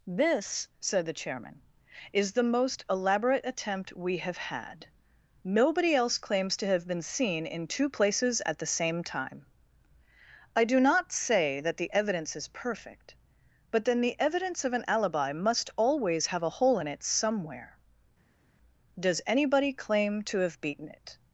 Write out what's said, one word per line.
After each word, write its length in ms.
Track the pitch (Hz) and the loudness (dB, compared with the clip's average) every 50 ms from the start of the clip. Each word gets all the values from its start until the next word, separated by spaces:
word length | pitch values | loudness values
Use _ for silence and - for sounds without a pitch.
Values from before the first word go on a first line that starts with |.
| _ | _
This, 600 | 196 175 185 285 339 311 220 196 - - - - _ _ _ | -6 0 2 4 4 4 2 0 -4 -6 -8 -8 _ _ _
said 260 | - - - 185 170 | -6 0 0 0 0
the 80 | 160 160 | 0 -6
chairman, 480 | - - 165 135 123 - - - - - _ _ _ _ _ - - - - | -6 -6 -8 -8 -8 -10 -14 -18 -20 -20 _ _ _ _ _ -20 -20 -20 -2
is 200 | - 202 202 196 | 0 0 0 2
the 100 | - 247 | 2 2
most 420 | 240 233 233 240 254 262 - - - - | 2 2 4 2 2 0 -2 -6 -4 -2
elaborate 560 | 190 190 185 190 196 208 226 247 269 262 - | -2 2 2 2 2 4 4 2 2 2 0
attempt 480 | 247 254 - - 214 196 190 185 - - | -4 -8 -6 -6 -4 -4 -4 -6 -8 -10
we 240 | 180 175 180 185 | -6 -2 -2 -2
have 200 | 165 - 185 165 | -2 -2 -6 -6
had. 500 | - - - 156 123 110 - - 156 - - _ _ _ _ _ _ _ _ _ - | -6 -8 -6 -6 -8 -8 -10 -16 -16 -20 -20 _ _ _ _ _ _ _ _ _ -12
Nobody 500 | _ 185 196 214 247 311 302 359 349 339 | _ 2 4 4 4 6 4 4 2 4
else 260 | 311 262 240 240 - - | 4 4 4 2 0 -4
claims 380 | - - 214 190 190 190 - - | -2 -2 0 0 0 -2 -4 -2
to 80 | 214 | 0
have 200 | 196 190 175 170 | 2 2 2 2
been 160 | 180 180 170 | -2 -4 -4
seen 420 | 160 - - - 269 208 170 160 160 | -4 -6 -2 -2 0 0 0 -2 -4
in 220 | - - 170 165 | -4 -6 -6 -6
two 220 | 160 - - 277 285 | -6 -2 -2 -2 -2
places 520 | - - 208 202 202 - 247 247 233 - | 2 2 2 2 4 2 0 0 0 0
at 160 | - - 156 - | -2 -2 -4 -2
the 140 | 165 - | -4 -4
same 300 | - - 170 165 165 170 | -2 0 0 0 0 -2
time. 420 | 170 - - 143 131 - - 147 143 _ _ _ _ _ _ _ _ _ _ _ _ _ _ - - - - - - _ _ | -4 -4 -4 -6 -6 -6 -10 -16 -18 _ _ _ _ _ _ _ _ _ _ _ _ _ _ -20 -20 -20 -20 -20 -20 _ _
I 80 | 233 | 2
do 160 | 233 220 262 262 | 4 4 4 6
not 320 | 254 277 330 370 339 - | 6 6 6 4 2 0
say 480 | - - - - 233 190 160 143 135 143 | -8 -6 0 2 4 4 4 2 0 0
that 200 | 147 165 165 - | -2 -2 -2 -2
the 140 | 175 - | -6 0
evidence 440 | - 196 214 208 185 170 156 - - | 0 0 2 2 -2 -2 -4 -6 -10
is 100 | 156 - | -10 -12
perfect, 720 | - - - - 247 214 - - 107 107 _ _ - - _ _ _ _ _ _ _ _ _ _ _ | -12 -14 -8 -6 -6 -6 -6 -10 -18 -20 _ _ -20 -20 _ _ _ _ _ _ _ _ _ _ _
but 120 | - 226 214 | -2 0 2
then 160 | 247 240 240 | 2 2 2
the 140 | 240 240 - - | 2 0 0 0
evidence 420 | 262 311 320 359 370 370 349 - | 0 0 2 0 -2 -2 -6 -4
of 100 | - 254 | -4 -2
an 120 | 240 240 - | -2 -2 -2
alibi 460 | - 196 226 214 180 160 151 139 139 | 0 0 2 2 0 0 0 0 0
must 360 | 147 160 185 220 240 - - - - | -2 0 0 0 0 0 -4 -6 0
always 520 | - 220 247 302 302 233 175 165 160 156 | 2 2 2 2 2 2 0 0 0 -2
have 180 | - 185 175 170 | -2 -2 -2 -2
a 120 | 160 - | -2 0
hole 220 | - 254 262 254 | 2 4 4 4
in 80 | 190 156 | 2 0
it 160 | 147 139 - | -4 -6 -6
somewhere. 800 | - - - - - 220 226 208 165 139 127 123 113 - - - _ _ _ _ _ _ _ _ _ _ _ _ _ _ _ _ _ _ _ _ _ _ _ | -6 -4 -2 0 0 0 -2 -2 -4 -6 -10 -14 -14 -18 -20 -20 _ _ _ _ _ _ _ _ _ _ _ _ _ _ _ _ _ _ _ _ _ _ _
Does 220 | - 175 185 170 - - | -2 0 0 0 0 0
anybody 460 | - 220 277 302 262 277 269 277 277 262 | 2 2 2 4 4 4 4 2 2 -2
claim 480 | - - - 214 208 208 208 208 208 | -6 -2 0 2 2 2 0 -2 -4
to 160 | 208 - - | -4 -2 0
have 240 | 196 185 175 - _ | 0 0 0 -2 _
beaten 260 | - 151 143 - 151 | -6 -6 -6 -6 -12
it 300 | - - _ _ - - _ _ _ | -14 -16 _ _ -20 -20 _ _ _